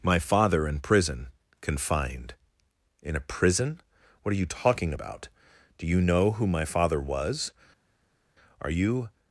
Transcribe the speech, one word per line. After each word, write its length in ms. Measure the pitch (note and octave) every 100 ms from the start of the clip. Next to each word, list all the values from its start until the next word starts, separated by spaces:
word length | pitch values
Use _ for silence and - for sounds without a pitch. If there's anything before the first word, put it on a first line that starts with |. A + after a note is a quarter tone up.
"My 140 | F2+ F2
father 500 | - G2+ G#2+ E2+ D2+
in 120 | D2
prison 480 | - G#2+ D#2 B1+ B1+ _ _ _
confined 720 | - C#2+ - D#2 C2 B1+ B1 - _ _ _ _ _ _
in 120 | -
a 60 | D#2
prison? 600 | - - F2+ F2+ C3 D#3 _ _ _ _
What 80 | G#2
are 60 | G2
you 100 | F2+
talking 460 | - B2 A#2+ E2+
about? 360 | C#2+ - - - _ _ _ _ _
Do 80 |
you 140 | D#2+ F2+
know 320 | F2+ F2 G2+
who 160 | A2 G2+
my 180 | E2
father 360 | D#2 E2+ E2+ D2+
was? 500 | C#2 C2+ D#2 D3+ - _ _ _ _ _ _ _ _ _ _ _
Are 100 | C#2
you 420 | E2 G2+ B2+ A#2 _ _